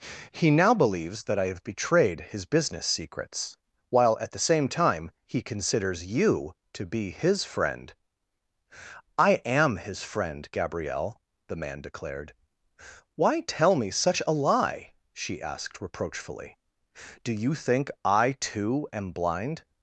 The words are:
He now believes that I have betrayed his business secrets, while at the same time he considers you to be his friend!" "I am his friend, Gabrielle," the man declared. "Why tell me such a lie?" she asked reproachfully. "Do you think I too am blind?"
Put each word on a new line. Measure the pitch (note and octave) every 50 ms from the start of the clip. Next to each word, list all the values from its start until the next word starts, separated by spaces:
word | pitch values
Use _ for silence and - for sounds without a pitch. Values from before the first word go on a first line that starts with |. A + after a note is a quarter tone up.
| - - - - - -
He | _ - E3+ D#3
now | D3 D#3 F3+ G#3+ B3
believes | G#3 D3 A2 F#2+ F2 D#2+ E2+ G2+ A2 -
that | - G#2
I | G2 F#2+
have | F#2 F#2+ F2+ _
betrayed | - G2+ - - - E3 F3 C#3+ G2 E2 D2+ - -
his | - G#2 F#2
business | _ - D#3+ D3+ - - D#2 -
secrets, | - - - E2 D#2 - - - - - - - - - _ _ _ _ _ _ _
while | - B2 B2 A2+ A2 -
at | A2+ -
the | - G2+
same | - - E3 D#3 C#3+
time | B2 - D#3+ F3 D3 F#2+ D#2+ E2 E2+ _ _ _
he | _ - B2+ -
considers | - A2 G#2 F#2+ - - A2+ G2 F#2+ F2+ E2+ F2+
you | F#2 G#2+ C#3+ G#3+ G#3 A#2+ D2+ C#2+ D2+ - _ _ _ -
to | - G2+
be | E2+ - A2+ G#2 F#2
his | E2 - - E3+ G3+ F#3+ -
friend!" | - - G#2+ E2+ D2 B1+ B1 B1+ - - _ _ _ _ _ _ _ _ _ _ _ _ _ _ _ - - - - - - _ _ _ -
"I | D#3+ G3 F#3+ - _
am | A#2 B2 C#3+ D#3+ C#3+ G#2
his | F2 - G#2 F#2 -
friend, | - - - A2 F#2+ E2 D2 D2 - -
Gabrielle," | - G2 F2 D#2+ E2+ E2+ D#2 C#2+ C2 C#2 E2 G2+ A2 _ _ _ _ _ _ _
the | F#2+
man | E2 D#2 C#2+ C#2 C#2+
declared. | C#2 D2 - - - D2 C#2 C#2 D2 - - _ _ _ _ _ _ _ _ _ - - - - _ _ _
"Why | - D#3+ G#3+ D4+ E4+
tell | - - - - D#3 F3+ G3
me | C#3+ A2 F#2+
such | F#2+ - - F3+ F3+ - -
a | -
lie?" | D#3 D3 C#3 D#3+ G#3 B3+ A3 C3 - - - - _ _ _ _ _
she | - - - G2 -
asked | - D#2 C#2 C2 - - - -
reproachfully. | G2+ F2+ - - G2+ E2 - - - - - - - - - _ _ _ _ _ _ _ _ - - - - - _
"Do | B2+ A2+
you | G#2 A2 C3 D#3+
think | - - - B2 C3 C#3+ - - _ _
I | F#2+ G2+ G#2+ A#2 C3 C#3 _
too | - - - G#2+ G2+ G#2+ B2+ D3 D3+ - -
am | G#2+ G2+ F#2
blind?" | E2+ F2 F2 E2+ E2 F2 G#2 C#3 E3 D#3+ _ _ _ _